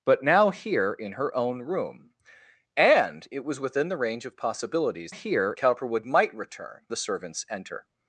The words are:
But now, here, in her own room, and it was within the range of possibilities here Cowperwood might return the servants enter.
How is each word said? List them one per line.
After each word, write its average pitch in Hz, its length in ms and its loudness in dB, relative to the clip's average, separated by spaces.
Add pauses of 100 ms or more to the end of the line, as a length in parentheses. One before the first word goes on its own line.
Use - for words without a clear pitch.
But 131 180 4
now, 185 260 6
here, 131 440 0
in 101 200 -10
her 131 220 -4
own 123 260 -2
room, 147 480 -6 (680)
and 131 540 4
it 131 160 -8
was 139 140 -4
within 160 300 -2
the 185 80 -4
range 117 280 -2
of 127 120 -12
possibilities 110 760 -4
here 110 480 -2
Cowperwood 120 480 0
might 160 300 2
return - 540 -14
the 113 80 -6
servants 90 520 -6
enter. - 380 -10 (240)